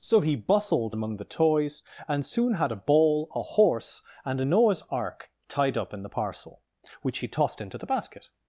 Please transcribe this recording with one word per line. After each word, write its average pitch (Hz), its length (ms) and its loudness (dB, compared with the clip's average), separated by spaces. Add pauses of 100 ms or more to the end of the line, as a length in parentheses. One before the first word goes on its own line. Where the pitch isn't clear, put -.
So 226 160 4
he 151 160 2
bustled 123 600 0
among 110 240 -2
the 98 80 -8
toys, 156 580 0 (240)
and 143 180 -2
soon 240 300 0
had 156 180 0
a 107 40 -4
ball, 151 580 2
a 120 80 -2
horse, 139 600 2 (220)
and 131 160 -2
a 131 60 0
Noah's 196 480 2
ark 113 400 -6 (160)
tied 135 300 0
up 104 160 -4
in 98 100 -8
the 101 60 -10
parcel, - 520 -6 (400)
which - 180 -4
he 117 100 -6
tossed - 320 -2
into 101 160 -8
the - 100 -8
basket. - 400 -8 (220)